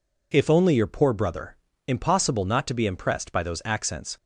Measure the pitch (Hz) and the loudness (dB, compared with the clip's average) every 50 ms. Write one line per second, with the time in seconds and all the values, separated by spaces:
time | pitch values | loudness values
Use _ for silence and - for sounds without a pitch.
0 | _ _ _ _ _ _ - 147 - - 156 170 185 185 151 117 107 - - - | _ _ _ _ _ _ 2 2 4 6 4 6 6 6 4 4 2 0 2 2
1 | 151 135 113 95 107 90 80 80 71 - - _ _ _ _ _ _ - 131 113 | 2 2 2 0 -2 -2 -2 -6 -12 -12 -18 _ _ _ _ _ _ -6 -4 -2
2 | - 156 180 190 - - 135 104 92 92 110 135 - - 131 117 113 101 92 - | 0 0 0 2 0 -2 -2 -2 -2 0 -2 -2 -2 -4 -4 -2 -2 -2 -2 -2
3 | - 131 - - - - - 92 85 85 85 82 - 110 110 107 - - 90 73 | -4 -4 -4 -4 -8 -4 -4 -4 -4 -2 -6 -6 -4 -4 -4 -4 -4 -6 -8 -8
4 | - - - _ _ | -10 -12 -14 _ _